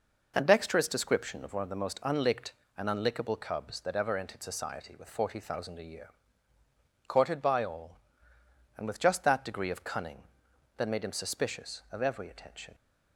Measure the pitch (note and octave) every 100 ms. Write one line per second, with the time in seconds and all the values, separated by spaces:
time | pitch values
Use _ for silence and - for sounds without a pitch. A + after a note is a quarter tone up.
0 | _ _ _ - C#3+ G#3 - F3+ - -
1 | - A2+ - C#2+ C2 G2+ F#2 G2 G2 -
2 | C3+ D3 B2+ A2+ - - _ - G2+ G#2
3 | A2+ - A#2 G#2+ - E2 C2+ - F2+ G2
4 | G#2 F#2+ F#2 - - - D#2 C#2+ - E2
5 | - - G#2 A2 - D#2 - E2+ E2 D#2+
6 | - _ _ _ _ _ _ _ _ _
7 | _ C3 C3 D#3 C#3 C3 G#2 E2 E2+ F2
8 | _ _ - - _ _ _ - G#2+ G2+
9 | F3 F#3 C#3+ C3 - G2+ F#2 F2 - A2
10 | E2 C#2+ - _ _ _ _ - G#2+ A2
11 | G2+ - F#2 - B2+ - - - - G#2
12 | C3 A#2+ F2 - - - - - _ _
13 | _